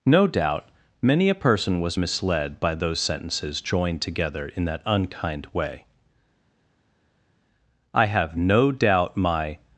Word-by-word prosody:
No 165 +9 +7
doubt 195 - -1 0.3
many 155 +10 +4
a 195 - +2
person 105 - +2
was 85 +1 -2
misled 90 -5 -1
by 85 -1 +1
those 80 0 -2
sentences 75 0 -3
joined 85 -1 -2
together - - -3
in 90 - -3
that 80 -1 -4
unkind 90 -7 -2
way. - - -5 2.1
I 115 - +5
have 85 -6 -1
no 105 +10 +4
doubt 100 -10 +2
my 80 -5 -1
90 Hz, 130 wpm, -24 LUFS, 80-110 Hz, 2.1 s, No